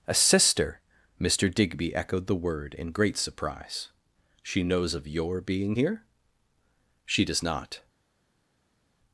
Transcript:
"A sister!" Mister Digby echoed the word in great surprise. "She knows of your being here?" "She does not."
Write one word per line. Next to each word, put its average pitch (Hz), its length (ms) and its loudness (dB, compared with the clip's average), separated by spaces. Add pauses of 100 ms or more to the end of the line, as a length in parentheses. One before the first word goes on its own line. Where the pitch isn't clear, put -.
"A 87 80 0
sister!" - 640 4 (380)
Mister 90 280 2
Digby 85 460 0
echoed 92 320 -2
the 101 100 2
word 80 380 -4
in 82 180 -8
great 101 260 0
surprise. - 720 -8 (560)
"She - 180 0
knows 87 320 2
of 71 140 -6
your 82 320 -2
being 98 340 -2
here?" 156 320 0 (1000)
"She - 180 0
does 82 200 -2
not." 78 400 -4 (1300)